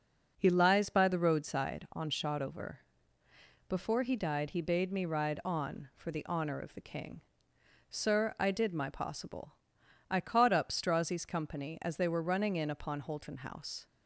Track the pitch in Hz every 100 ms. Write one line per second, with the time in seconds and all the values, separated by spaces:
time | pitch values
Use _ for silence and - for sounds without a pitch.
0 | _ _ _ _ 190 180 180 196 202 196
1 | 190 180 170 156 - 139 143 151 - -
2 | 156 - 151 147 139 156 - - _ _
3 | _ _ _ - - _ _ 185 - 226
4 | 247 247 160 147 151 175 160 175 185 190
5 | 175 156 151 151 185 165 139 - 135 _
6 | - 151 - 170 151 139 - - - 143
7 | - 165 _ _ _ _ _ _ _ -
8 | 220 214 220 - 196 196 220 165 139 -
9 | - 151 - - - _ _ _ _ -
10 | _ 185 - 226 240 175 - - - 165
11 | 170 175 - 170 156 147 143 165 170 156
12 | 175 165 165 190 208 180 151 143 - 147
13 | 139 151 - 127 131 - - - - _